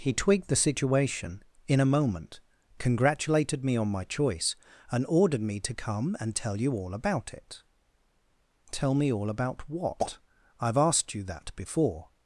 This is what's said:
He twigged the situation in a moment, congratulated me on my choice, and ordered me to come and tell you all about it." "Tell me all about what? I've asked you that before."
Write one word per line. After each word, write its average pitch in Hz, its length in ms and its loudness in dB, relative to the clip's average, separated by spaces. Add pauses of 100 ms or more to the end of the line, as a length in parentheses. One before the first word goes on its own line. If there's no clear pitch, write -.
He 135 120 0
twigged 196 340 2
the - 80 2
situation 135 880 0 (240)
in 135 120 4
a 135 60 4
moment, 135 540 2 (400)
congratulated 143 840 2
me 127 140 2
on 110 120 0
my 95 140 -2
choice, 110 520 0 (340)
and 123 180 0
ordered 165 340 4
me 104 180 -4
to 113 160 -6
come 117 440 -4
and 110 160 -4
tell 101 240 -4
you 131 140 0
all 95 220 -6
about 139 400 -2
it." - 260 -20 (1080)
"Tell 135 240 0
me 143 180 2
all 104 160 -2
about 123 400 -4
what? 160 480 -4 (420)
I've 117 160 -2
asked 151 380 2
you 104 120 -6
that 87 300 -10
before." 92 540 -2 (160)